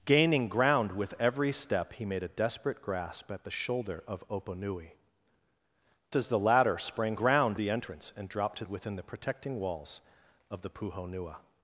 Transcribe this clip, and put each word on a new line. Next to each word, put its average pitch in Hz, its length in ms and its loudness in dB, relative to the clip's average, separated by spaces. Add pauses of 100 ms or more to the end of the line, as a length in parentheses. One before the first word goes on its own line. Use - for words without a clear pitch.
Gaining 147 420 6
ground 117 460 4
with 98 260 -2
every 135 320 4
step, - 420 -2
he 113 120 -8
made 95 180 -2
a 90 40 -6
desperate - 540 -2
grasp 90 500 -6
at 98 120 -10
the 107 80 -10
shoulder 104 560 -4
of 101 220 -8
Oponui 92 640 -6 (1200)
as 127 120 2
the 113 120 2
latter 110 380 6
sprang 110 400 -4
ground 117 460 2
the 101 140 -2
entrance 104 480 -6
and 101 100 -10
dropped 104 320 -4
to 113 80 -6
within 98 300 -6
the 92 60 -8
protecting 127 580 -6
walls 85 400 -6 (480)
of 95 140 -10
the 98 80 -8
puhonua. 90 680 -8 (260)